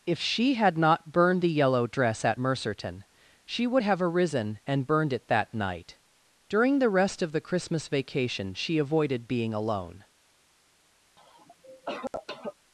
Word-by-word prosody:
If 170 Hz, -4 st, -1 dB
she 260 Hz, +5 st, +2 dB
had 190 Hz, -7 st, +3 dB
not 160 Hz, 0 st, +3 dB
burned 180 Hz, +2 st, +4 dB
the 175 Hz, -, +3 dB
yellow 130 Hz, -6 st, +3 dB
dress 120 Hz, -4 st, -1 dB
at 115 Hz, +1 st, +1 dB
Mercerton, 110 Hz, -7 st, -4 dB, 0.4 s
she 240 Hz, +1 st, -2 dB
would 265 Hz, +2 st, +2 dB
have 195 Hz, -4 st, +1 dB
arisen 150 Hz, -12 st, 0 dB
and 140 Hz, -2 st, -2 dB
burned 155 Hz, -2 st, +1 dB
it 120 Hz, -, -5 dB
that -, -, +1 dB
night.... 95 Hz, -5 st, -6 dB, 0.5 s
During 245 Hz, +7 st, +3 dB
the 250 Hz, -3 st, +4 dB
rest 190 Hz, -1 st, +1 dB
of 170 Hz, -4 st, -3 dB
the 155 Hz, -, -1 dB
Christmas 170 Hz, -4 st, -4 dB
vacation 125 Hz, -8 st, -3 dB
she 160 Hz, -, -1 dB
avoided 145 Hz, -5 st, 0 dB
being 115 Hz, -3 st, -3 dB
alone. 105 Hz, -3 st, -5 dB
150 Hz, 140 wpm, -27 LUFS, 115-180 Hz, 0.5 s, burned